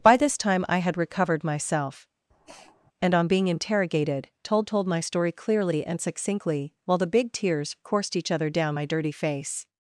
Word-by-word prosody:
By 225 +3 +11
this 290 0 +3
time 190 -3 +2
I 175 +1 +3
had 180 -1 -1
recovered 170 -1 0
myself, 150 -2 -2 0.9
and 180 0 +3
on 170 -1 +5
being 190 0 +3
interrogated, 165 -6 0 0.2
told 215 0 +1
told 205 -3 0
my 170 -2 +1
story 175 +1 0
clearly 180 -5 0
and 165 +1 -5
succinctly, 165 -5 -3
while 180 0 +3
the 185 - +1
big 235 +6 +2
tears 165 -7 -1
coursed 205 -2 -1
each 170 -2 -1
other 160 -3 0
down 155 -2 0
my 145 0 -3
dirty 160 0 -1
face. 145 -2 -4
170 Hz, 175 wpm, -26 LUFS, 155-190 Hz, 0.9 s, By